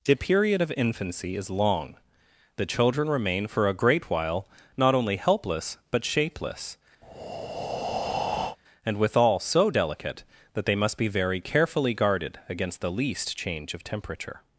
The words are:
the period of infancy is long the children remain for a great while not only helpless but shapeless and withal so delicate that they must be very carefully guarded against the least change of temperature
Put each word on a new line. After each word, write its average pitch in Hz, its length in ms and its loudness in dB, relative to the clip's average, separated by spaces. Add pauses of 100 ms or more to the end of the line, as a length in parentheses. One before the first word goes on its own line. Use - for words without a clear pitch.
the 139 120 6
period 196 480 2
of 156 120 -2
infancy 92 600 -2
is 98 160 -6
long 95 440 2 (600)
the 101 100 -2
children 127 440 2
remain 104 400 0
for 104 180 2
a 98 60 2
great 120 360 2
while 82 380 0 (300)
not 131 180 4
only 110 220 2
helpless 98 600 0 (140)
but - 140 0
shapeless - 720 -4 (2000)
and 104 140 -2
withal 107 420 4
so 185 320 2
delicate 82 520 -2 (300)
that 104 140 -2
they 104 80 4
must 104 240 0
be 113 80 0
very 92 340 0
carefully 143 540 0
guarded 98 440 2 (100)
against 90 320 -4
the 87 100 -2
least 110 440 -4
change 80 380 -6
of - 100 -10
temperature - 600 -8 (160)